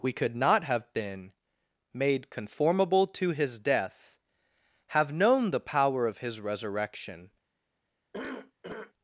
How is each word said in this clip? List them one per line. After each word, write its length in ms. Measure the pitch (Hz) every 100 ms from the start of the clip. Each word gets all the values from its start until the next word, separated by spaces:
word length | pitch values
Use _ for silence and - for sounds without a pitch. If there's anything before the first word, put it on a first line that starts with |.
We 120 | 131
could 220 | - 123
not 280 | 117 139 208
have 280 | 151 120 -
been 400 | - 101 95 92 _ _ _ _ _ _
"made 360 | 127 139 135 -
conformable 760 | - 104 - 151 190 190 190 190
to 240 | - 180
His 280 | 147 139 117
death," 600 | 110 123 95 - - _ _ _ _ _ _ _ _
"have 240 | 156 147
known 400 | 151 208 262 226
the 80 | 135
power 480 | - 147 139 131 117
of 120 | 104
His 200 | 123 110
resurrection. 920 | 104 104 107 101 104 - - 87 92 _ _ _ _ _ _ _ _ - 277 - - _ - - - _